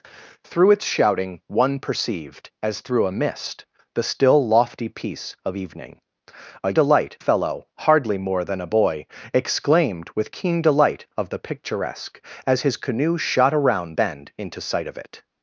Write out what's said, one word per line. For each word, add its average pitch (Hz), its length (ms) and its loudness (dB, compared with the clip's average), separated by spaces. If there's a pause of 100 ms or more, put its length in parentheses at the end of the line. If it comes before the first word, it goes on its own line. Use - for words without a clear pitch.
(420)
Through 185 280 4
its 202 120 4
shouting 92 600 0
one 127 320 2
perceived, 90 720 -6 (140)
as 107 180 -4
through 120 240 0
a 92 60 -2
mist, - 540 -6 (280)
the 117 80 -2
still 135 460 4
lofty 113 420 2
peace - 460 -10 (100)
of 92 100 0
evening. 82 460 -8 (640)
A 185 100 0
delight 143 440 4
fellow, 85 500 0 (120)
hardly 131 380 4
more 95 280 -2
than 92 160 -4
a 85 120 -6
boy, 87 340 2 (260)
exclaimed 131 800 0
with - 160 -2
keen 170 300 -2
delight 143 440 2 (120)
of 98 140 -4
the 98 80 -6
picturesque - 880 -8 (220)
as 131 140 2
his 135 160 0
canoe 147 400 -2
shot 139 360 2
around 104 420 0
bend 76 400 -4
into 95 240 -10
sight 85 280 -4
of 73 100 -12
it. - 240 -16 (200)